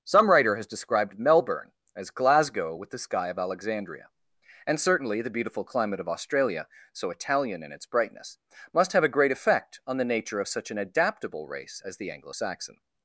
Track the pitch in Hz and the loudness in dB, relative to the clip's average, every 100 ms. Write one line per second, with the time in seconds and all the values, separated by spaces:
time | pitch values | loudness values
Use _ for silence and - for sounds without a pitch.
0 | - 196 220 165 113 104 104 104 - 110 | 6 6 8 6 6 0 -4 -12 0 0
1 | 104 98 131 165 117 78 - _ _ 95 | 0 0 6 6 4 -4 -6 _ _ -12
2 | 98 - 131 151 147 107 82 82 101 120 | -10 0 6 6 4 -2 -4 -6 -10 -12
3 | - 98 90 90 92 92 101 107 92 71 | -4 -4 -2 -4 -4 -4 -4 -4 -6 -12
4 | - _ _ _ _ - - 151 - 180 | -16 _ _ _ _ -10 -4 -2 2 0
5 | 127 107 117 113 110 - 95 127 107 95 | 0 -2 -2 -4 -4 -6 -4 -2 -2 -2
6 | 85 85 - 139 127 80 78 - - - | -4 -6 -2 0 0 -2 -10 -18 -20 -8
7 | 95 85 - 143 131 87 76 73 - 120 | -8 -6 -2 -2 -2 -8 -12 -16 -2 0
8 | 107 - - - _ - - 160 185 190 | 0 -6 -20 -20 _ -20 -2 0 2 2
9 | 151 127 139 131 - 156 - - - 131 | 2 2 2 2 2 2 -2 -16 -6 -2
10 | 123 117 - 104 98 117 - 107 98 151 | 0 0 -2 -4 -2 -6 -6 -6 -2 0
11 | 185 208 98 85 73 69 67 - 98 90 | 0 -2 -10 -10 -10 -12 -12 -14 -14 -10
12 | 92 76 71 - 104 87 - 55 _ _ | -10 -10 -14 -8 -6 -6 -12 -16 _ _